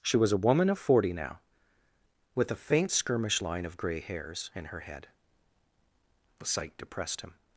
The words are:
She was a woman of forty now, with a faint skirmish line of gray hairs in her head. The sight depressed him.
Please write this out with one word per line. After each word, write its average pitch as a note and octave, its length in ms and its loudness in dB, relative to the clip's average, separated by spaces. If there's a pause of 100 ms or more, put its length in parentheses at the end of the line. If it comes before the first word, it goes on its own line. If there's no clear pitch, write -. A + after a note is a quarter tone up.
She - 160 2
was A2 140 6
a G#2 60 4
woman C3+ 320 4
of G3 100 -2
forty G2+ 340 4
now, D#2 280 -8 (920)
with B2 160 0
a A#2 60 -2
faint E3 360 0
skirmish A2+ 520 0
line F2 260 -4
of E2 120 -10
gray E2 220 -2
hairs D#2+ 540 -8
in E2 120 -10
her D#2+ 160 -10
head. C#2+ 260 -14 (1300)
The - 80 -18
sight - 320 -4
depressed - 440 -8
him. E2+ 160 -18 (180)